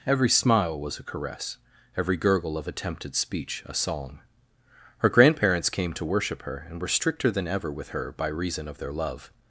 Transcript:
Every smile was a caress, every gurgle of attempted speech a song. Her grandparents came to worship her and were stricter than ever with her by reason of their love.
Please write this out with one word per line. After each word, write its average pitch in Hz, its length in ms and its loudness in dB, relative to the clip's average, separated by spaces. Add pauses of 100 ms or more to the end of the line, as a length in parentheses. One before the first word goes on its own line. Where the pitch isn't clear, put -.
Every 131 240 4
smile 92 500 4
was 73 200 -6
a - 40 -14
caress, - 540 -8 (380)
every 90 220 0
gurgle 85 400 2
of 76 100 -6
attempted 80 480 -8
speech - 520 -4
a 82 60 -12
song. 71 460 -4 (760)
Her 110 120 4
grandparents 107 600 6
came 87 240 -2
to - 120 -4
worship 98 380 -2
her 71 260 -8
and 87 120 -8
were 90 60 -2
stricter - 440 0
than 95 160 -2
ever 85 240 -2
with 73 180 -8
her 65 220 -4
by 73 160 -4
reason 78 400 -4
of 73 100 -10
their 69 140 -6
love. 73 400 -6 (180)